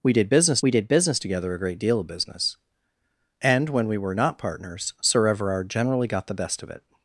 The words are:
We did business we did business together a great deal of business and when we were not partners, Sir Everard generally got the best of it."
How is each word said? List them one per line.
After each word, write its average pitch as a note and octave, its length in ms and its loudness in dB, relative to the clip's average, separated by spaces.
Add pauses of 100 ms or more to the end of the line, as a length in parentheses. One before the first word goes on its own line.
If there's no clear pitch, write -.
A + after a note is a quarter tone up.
We B2+ 100 4
did G#2+ 180 4
business D3 320 4
we C3 100 4
did A2+ 180 2
business D#3+ 300 2
together F2+ 360 -4
a F2 40 -8
great F2+ 200 -4
deal A2 220 0
of E2 80 -6
business - 480 -6 (840)
and C3+ 280 2
when A#2+ 180 0
we G#2+ 100 -2
were F#2+ 160 -4
not B2 240 0
partners, F2 640 -8
Sir A2 260 4
Everard G2 420 0
generally B2 380 0
got F#2+ 180 -4
the G#2 80 -8
best F#2 280 -6
of - 80 -14
it." - 120 -14 (240)